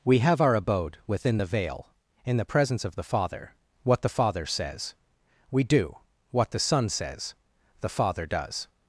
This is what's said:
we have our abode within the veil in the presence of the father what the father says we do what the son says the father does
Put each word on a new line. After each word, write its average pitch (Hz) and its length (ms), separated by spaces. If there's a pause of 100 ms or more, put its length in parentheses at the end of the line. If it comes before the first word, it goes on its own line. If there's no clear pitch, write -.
we 131 140
have 151 240
our 131 140
abode 92 500
within 110 320
the 101 80
veil 87 440 (360)
in 123 140
the 104 80
presence 131 400
of 90 100
the 87 80
father - 480 (320)
what 123 160
the - 80
father 92 380
says - 480 (560)
we 131 120
do 110 360 (340)
what 120 200
the - 80
son 131 280
says - 460 (480)
the - 80
father 90 360
does - 440 (180)